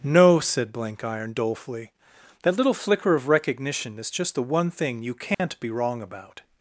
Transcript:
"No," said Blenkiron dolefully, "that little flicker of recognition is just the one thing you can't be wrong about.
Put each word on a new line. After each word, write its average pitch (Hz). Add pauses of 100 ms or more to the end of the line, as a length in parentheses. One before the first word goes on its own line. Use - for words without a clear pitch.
"No," 170
said 117
Blenkiron 113
dolefully, 113 (520)
"that 185
little 254
flicker 202
of 127
recognition 139
is 110
just -
the 131
one 165
thing 123
you 120
can't -
be 117
wrong 120
about. 98 (180)